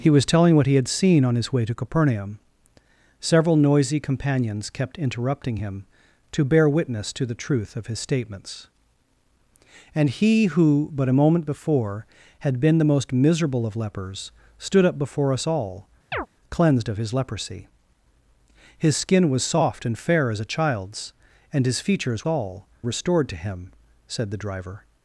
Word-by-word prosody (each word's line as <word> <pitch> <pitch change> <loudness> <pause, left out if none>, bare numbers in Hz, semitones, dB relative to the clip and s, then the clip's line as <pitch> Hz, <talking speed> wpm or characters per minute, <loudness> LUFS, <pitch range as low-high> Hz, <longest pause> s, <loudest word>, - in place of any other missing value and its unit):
He 165 - +5
was 140 -5 +6
telling 170 +3 +6
what 145 -3 +5
he 140 - +2
had 135 -3 +3
seen 175 -4 +4
on 125 -1 +1
his 115 0 -3
way 125 -3 +1
to 120 +1 -4
Capernaum. 115 -7 -1 0.8
Several 165 0 +4
noisy 145 0 +4
companions 125 -7 -3
kept 130 +4 -7
interrupting 130 - -4
him 100 -1 -8 0.5
to 155 - 0
bear 155 +2 +5
witness 130 - -2
to 135 - -4
the 120 -1 -7
truth 125 -11 -4
of 115 -5 -9
his 110 -3 -6
statements. 110 -8 -6 1.2
"And 150 -2 +2
he 220 - +3
who 155 -4 +3
but 135 -2 -1
a 130 +2 +4
moment 160 +3 +4
before 130 -8 -3 0.3
had 135 -5 -2
been 155 +1 +5
the 155 - +4
most 140 -2 +1
miserable 135 -2 +2
of 110 - -7
lepers 100 - -8 0.3
stood 195 -1 +3
up 175 -6 +1
before 140 -1 -1
us 130 - -3
all, 105 - -4 0.6
cleansed 135 -9 +2
of 110 - -6
his 115 +1 -5
leprosy. 115 -8 -6 1.1
His 155 -3 +2
skin 185 -4 +3
was 130 -2 0
soft 160 -6 0
and 115 -2 -3
fair 160 -7 +1
as 110 0 -5
a - - -7
child's, 110 -8 -4 0.4
and 135 -3 +2
his 125 -2 0
features 130 - -2
all 100 - -4
restored 145 +5 -1
to 100 - -9
him," 95 0 -10 0.4
said 105 - -5
the 110 -1 -8
driver. 95 -1 -10
130 Hz, 165 wpm, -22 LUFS, 110-155 Hz, 1.2 s, was